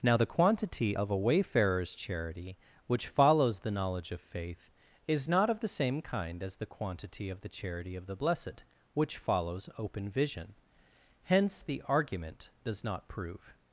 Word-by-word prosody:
Now 120 -1 +7
the 115 - +5
quantity 175 - +3
of 100 +1 -1
a 100 - +2
wayfarer's 100 - +3
charity 85 +1 -6 0.3
which 120 -1 0
follows 140 -7 +6
the 110 - -4
knowledge 95 -3 -3
of 90 - -7
faith 85 0 -9 0.4
is 150 -2 +2
not 185 +6 +5
of 225 -2 +1
the 220 -2 -1
same 140 -3 +1
kind 85 - -6
as 95 0 -6
the 110 - -6
quantity 100 0 -7
of 95 +1 -8
the - - -10
charity 90 -1 -7
of 90 0 -10
the 95 - -6
blessed, 160 - -2 0.3
which 155 0 0
follows 90 +2 -1
open 105 -2 -6
vision. 130 - -2 0.7
Hence 195 +2 +4
the 140 -3 -5
argument 110 - -1
does - - -3
not - - -5
prove. - - -10
105 Hz, 165 wpm, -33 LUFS, 90-145 Hz, 0.7 s, Now